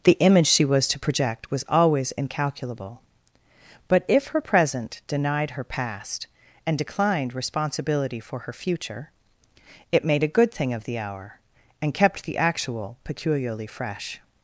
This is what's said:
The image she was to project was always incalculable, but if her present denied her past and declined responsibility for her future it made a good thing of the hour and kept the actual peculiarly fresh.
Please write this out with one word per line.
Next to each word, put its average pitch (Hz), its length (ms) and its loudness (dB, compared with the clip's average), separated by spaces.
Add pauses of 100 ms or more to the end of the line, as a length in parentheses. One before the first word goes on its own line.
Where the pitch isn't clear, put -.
The - 140 6
image 180 300 6
she - 180 2
was 139 240 2
to 143 100 -4
project 131 520 -4
was 135 180 -4
always 151 440 2
incalculable, 123 880 -6 (880)
but 185 200 4
if 269 200 4
her 311 140 0
present 143 680 2
denied 147 440 -2
her 131 120 -8
past 110 640 -8 (380)
and 156 120 0
declined 151 560 0
responsibility 143 880 -2
for 123 200 -10
her - 120 -10
future 156 580 -6 (800)
it 165 140 4
made 147 160 4
a 156 60 2
good 226 260 4
thing 127 180 -2
of 113 120 -4
the 120 140 -4
hour 101 420 -8 (420)
and 147 120 0
kept - 300 2
the - 140 -6
actual 120 680 -2
peculiarly 127 600 -2
fresh. - 540 -8 (240)